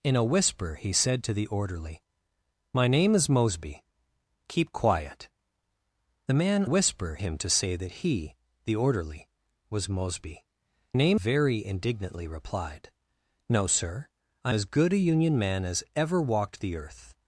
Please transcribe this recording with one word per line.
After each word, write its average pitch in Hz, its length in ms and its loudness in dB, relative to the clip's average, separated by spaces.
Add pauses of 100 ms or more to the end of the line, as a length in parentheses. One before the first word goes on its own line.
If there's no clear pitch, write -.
In 135 120 2
a 120 80 4
whisper 113 580 0
he 98 120 -2
said 127 300 0
to 113 100 -4
the 104 120 0
orderly: 90 560 -6 (720)
"My 123 140 2
name 165 260 4
is 190 160 2
Mosby. 95 540 0 (640)
Keep - 240 -2
quiet!" 80 580 0 (960)
The 131 80 0
man 196 320 2
whisper 120 560 0
him 87 220 -4
to 92 100 -6
say 90 260 0
that 90 280 -10
he 101 320 -2 (300)
(the 110 100 0
orderly) 104 520 -2 (440)
was 101 180 -4
"Mosby," 92 560 -6 (480)
name 165 260 4
very 123 500 0
indignantly 95 640 -4
replied: 80 640 -8 (580)
"No 101 180 4
sir, 92 420 -2 (340)
I 123 120 0
as 107 120 0
good 165 280 2
a 202 40 2
Union 160 420 4
man 95 260 0
as 90 200 -4 (100)
ever 170 260 0
walked 110 380 -2
the 92 160 -4
earth." - 400 -14 (120)